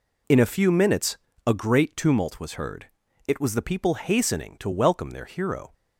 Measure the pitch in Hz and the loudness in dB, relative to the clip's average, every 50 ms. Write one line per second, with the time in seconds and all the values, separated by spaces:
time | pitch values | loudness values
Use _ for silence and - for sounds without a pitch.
0 | _ _ _ _ _ _ 143 127 120 - - - 196 185 175 175 196 208 123 87 | _ _ _ _ _ _ 4 4 4 4 2 0 2 4 4 4 4 4 2 0
1 | - - - _ _ _ _ _ _ 120 110 98 - 110 120 139 160 - _ - | -2 -6 -8 _ _ _ _ _ _ -2 -2 0 0 2 4 4 2 2 _ -2
2 | - 156 139 110 87 78 - - 80 78 - - 76 60 50 50 - _ _ _ | 0 2 2 2 0 -4 -6 -12 -14 -12 -10 -10 -10 -10 -10 -14 -20 _ _ _
3 | _ _ _ _ _ - 139 - 147 123 104 117 - - 185 185 - 175 156 - | _ _ _ _ _ -4 -4 -2 -2 -2 -2 -2 -2 -2 -6 -2 0 -2 -2 -2
4 | - - 202 240 - - 110 80 62 50 - _ - 104 92 90 120 165 180 - | -2 0 0 0 0 0 -4 -4 -6 -10 -16 _ -8 -6 -2 2 2 2 2 0
5 | 76 67 64 65 - - - - 185 185 - - - - _ _ _ _ _ | -6 -10 -10 -12 -14 -12 -8 -8 -6 -6 -6 -8 -10 -18 _ _ _ _ _